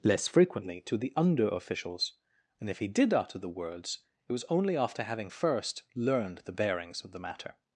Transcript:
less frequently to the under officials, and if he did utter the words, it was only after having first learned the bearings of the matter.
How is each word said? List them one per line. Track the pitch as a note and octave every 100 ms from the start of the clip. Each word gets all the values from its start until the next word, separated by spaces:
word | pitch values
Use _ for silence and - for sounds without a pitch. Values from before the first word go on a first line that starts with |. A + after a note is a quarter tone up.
less | G#2+ G2 -
frequently | E3+ F3+ - G2 F2+
to | - A2+
the | A#2
under | - F3 D3 G#2
officials, | F#2 - F2 F2 F2 - _ _ _ _ _
and | G#2
if | F#2+
he | G2+
did | G#2 C4
utter | D3 - G2
the | F2+
words, | F2+ E2 F2 - - _ _ _
it |
was | A#2+ -
only | E3+ G3
after | E3 A#2+ -
having | A2 A2+ F#2+
first | - E3+ A#2+ - - _
learned | B2 A#2 C3 G2 F2+
the | -
bearings | F#2+ G#2 F2+ E2+ F2
of | F#2
the | F2+
matter. | F2+ - - - _